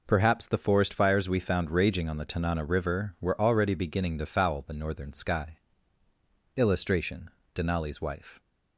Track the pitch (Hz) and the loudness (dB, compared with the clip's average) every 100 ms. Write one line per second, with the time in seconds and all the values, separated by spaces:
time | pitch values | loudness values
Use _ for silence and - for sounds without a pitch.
0 | - 101 110 113 - 107 - 101 98 - | 2 4 4 2 -2 -2 2 4 2 2
1 | 98 98 90 92 - 90 82 85 104 92 | 4 4 2 -2 0 -2 0 2 2 2
2 | 80 76 73 87 85 82 73 90 87 90 | -4 -4 -4 -2 -2 -2 0 0 0 -2
3 | 104 - 87 90 107 113 101 87 85 98 | -4 -4 -4 2 2 2 2 0 -2 -2
4 | 92 78 76 101 90 73 - 76 78 78 | -2 -2 -2 0 0 -2 -8 -6 -6 -6
5 | 71 - - 82 76 80 _ _ _ _ | -8 -6 -2 -2 -4 -16 _ _ _ _
6 | _ _ _ _ _ - 113 90 - 90 | _ _ _ _ _ 0 2 2 2 0
7 | - 78 82 _ _ - 85 85 78 71 | 0 -10 -14 _ _ -4 0 0 -2 -4
8 | 78 71 - - _ _ _ | -6 -6 -14 -20 _ _ _